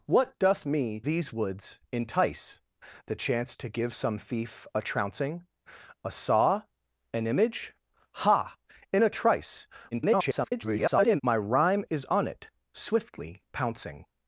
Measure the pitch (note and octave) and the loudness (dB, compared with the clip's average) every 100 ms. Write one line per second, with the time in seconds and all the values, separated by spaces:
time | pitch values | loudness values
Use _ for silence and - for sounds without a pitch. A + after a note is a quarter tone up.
0 | - G3 B3+ _ F#3+ G3 C#3+ D3+ A#2+ G#2+ | 4 2 2 _ 2 2 0 0 0 -2
1 | B2 E3 E3 A2+ G2+ G2 - - _ A#2+ | -2 -2 -2 -2 -2 -4 -12 -16 _ -4
2 | A#2 F3+ C3 - - - _ _ - - | -2 2 2 0 -12 -16 _ _ -20 -20
3 | - A2 - A#2+ B2 - A2+ A#2 A#2+ - | -8 -4 0 0 -2 -8 -8 -4 -4 -2
4 | A#2+ G#2 - A#2 A#2 - - A2 - B2 | -2 -2 -4 -6 -4 -12 -6 -4 -2 -2
5 | G2+ - C#3+ E3+ - _ - - - - | -2 -2 -4 -4 -14 _ -20 -20 -20 -10
6 | - - - A2 C3 G3+ - _ _ _ | -8 -4 2 4 4 2 -4 _ _ _
7 | _ A#2 A2+ C3+ A#3 - - _ _ _ | _ -2 0 2 2 0 -12 _ _ _
8 | _ - G3+ F#3 - - _ - - G3 | _ 0 4 4 0 -12 _ -20 -2 2
9 | A3 - A#3 A2+ - - - - - A#2+ | 2 2 2 2 -2 -10 -14 -20 -8 -2
10 | D#3+ G3 D#3+ B2+ A#3 A#3+ G#2+ G#2+ G#2+ B2+ | 2 2 2 -2 -2 -4 -2 0 2 4
11 | B3 F#3+ B2 A2+ G2+ B2+ E3+ G3+ - D3+ | 4 2 2 0 2 2 2 0 -2 -6
12 | C#3 G3 A#2+ - - _ _ - - G#3+ | 0 -2 -2 -6 -16 _ _ -10 -2 -2
13 | - - D#2+ F#2 _ - B2 A2+ - D2 | -2 -12 -12 -12 _ -4 -4 -4 -10 -12
14 | - _ | -20 _